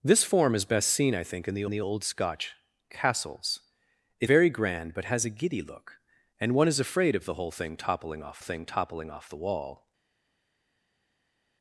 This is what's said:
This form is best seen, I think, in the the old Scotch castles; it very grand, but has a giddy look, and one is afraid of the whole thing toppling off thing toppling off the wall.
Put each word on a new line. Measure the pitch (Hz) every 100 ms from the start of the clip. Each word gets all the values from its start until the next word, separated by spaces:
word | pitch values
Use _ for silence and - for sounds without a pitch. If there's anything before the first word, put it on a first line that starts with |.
This | 139 -
form | - 190 143
is | 107
best | 101 110 -
seen, | - 139
I | 101
think, | 87 92 92
in |
the | 101 101
the | 104
old | 98 107
Scotch | - - 90 78 - - _ _ _
castles; | - 135 120 - 65 - - _ _ _ _ _ _
it | 120
very | 151 175
grand, | 117 104 85 82
but | 87 -
has | 120
a | 117
giddy | 107 170 110
look, | 76 - - - _ _ _ _
and | 113
one | 127 160
is | 139
afraid | 131 185 180 104
of |
the | - 82
whole | 87
thing | - 82 80
toppling | - 90 82 78
off | 73 -
thing | - 82 82
toppling | - 90 82 80
off | 76 -
the | 73
wall. | 92 90 69 67 _ _ _ _ _ _ _ _ _ _ _ _ _ _ _ _ _ _